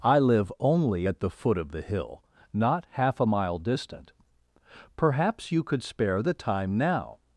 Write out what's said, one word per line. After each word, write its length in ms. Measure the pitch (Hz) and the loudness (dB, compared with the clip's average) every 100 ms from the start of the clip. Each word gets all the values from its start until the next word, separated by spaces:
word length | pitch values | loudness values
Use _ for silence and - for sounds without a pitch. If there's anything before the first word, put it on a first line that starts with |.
I 160 | 120 147 | 4 4
live 320 | 131 113 98 - | 6 4 2 0
only 480 | 131 170 147 90 | 2 2 2 2
at 160 | 92 87 | 0 -2
the 100 | 92 | -6
foot 280 | - 123 92 | -2 0 0
of 140 | 76 | -2
the 100 | 80 | -8
hill, 400 | - 101 - - _ _ _ | -4 -6 -6 -12 _ _ _
not 340 | 104 113 170 - | -2 0 0 -6
half 280 | - 131 - | -2 -2 2
a 60 | 117 | 0
mile 320 | 101 92 87 | 2 0 -2
distant. 540 | 87 127 - - - _ _ _ _ _ _ - - - | -2 -4 -6 -16 -20 _ _ _ _ _ _ -20 -20 0
Perhaps 540 | 160 135 185 - - | 0 2 -2 -4 -4
you 140 | 160 | -4
could 180 | 156 135 | -2 -4
spare 400 | - - 104 95 | -6 -2 0 0
the 120 | 117 | -2
time 440 | - - 98 95 104 | -4 -4 -2 -2 0
now? 400 | 160 160 110 - _ | 0 -2 -6 -18 _